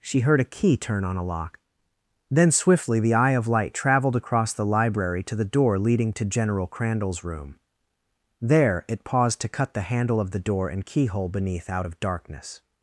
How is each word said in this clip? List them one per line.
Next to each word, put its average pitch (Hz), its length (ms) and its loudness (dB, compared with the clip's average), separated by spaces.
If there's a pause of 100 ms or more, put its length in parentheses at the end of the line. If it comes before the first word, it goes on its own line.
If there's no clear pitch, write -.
She - 200 0
heard 139 200 4
a 120 40 0
key 175 300 2
turn 101 300 -4
on 92 100 -4
a 90 80 -4
lock. 82 360 -8 (680)
Then 160 220 4
swiftly 143 480 2
the 113 140 4
eye 123 180 4
of 120 160 0
light 113 260 0
traveled 135 420 2
across 117 360 0
the 107 140 -4
library 104 580 0
to - 120 -8
the 107 100 -2
door 117 320 2
leading 113 360 2
to - 120 -4
General 101 420 -2
Crandall's 107 560 -4
room. 76 360 -10 (840)
There 120 460 2
it 110 160 -6
paused 120 380 0
to 113 80 -6
cut - 240 -4
the 107 80 -4
handle 117 380 0
of 95 120 -2
the 101 80 -4
door 95 280 -2
and 95 180 -6
keyhole 101 440 -2
beneath 92 400 -4
out 92 160 -4
of 85 160 -8
darkness. - 640 -8 (220)